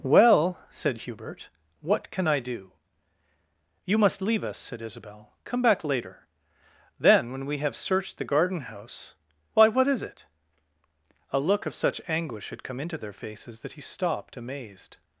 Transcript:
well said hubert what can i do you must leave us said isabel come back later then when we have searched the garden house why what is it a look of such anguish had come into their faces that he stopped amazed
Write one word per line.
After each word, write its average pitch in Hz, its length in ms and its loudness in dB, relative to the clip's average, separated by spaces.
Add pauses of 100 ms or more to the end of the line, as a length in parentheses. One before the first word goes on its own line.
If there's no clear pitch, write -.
well 175 540 6 (140)
said 120 300 -2
hubert 113 480 -12 (320)
what - 280 -2
can 180 180 -2
i 151 120 2
do 117 320 -8 (1120)
you 208 140 2
must 214 220 4
leave 196 220 0
us 107 140 -4
said - 240 -6
isabel 107 520 -12 (120)
come 247 160 -2
back 233 220 4
later 123 420 -2 (760)
then 139 320 6
when 135 140 -6
we 143 140 -4
have 143 160 -2
searched - 420 0
the 139 80 -4
garden 165 360 2
house 107 520 -10 (400)
why 220 140 8
what 254 200 2
is 262 140 0
it - 240 -10 (1040)
a 139 80 0
look 185 260 0
of 143 100 -4
such - 320 0
anguish 156 420 -4
had - 140 -10
come 123 160 -8
into 165 180 -6
their 107 160 -8
faces 113 460 -10
that - 140 -10
he 135 80 -14
stopped - 560 -4
amazed 120 600 -12 (220)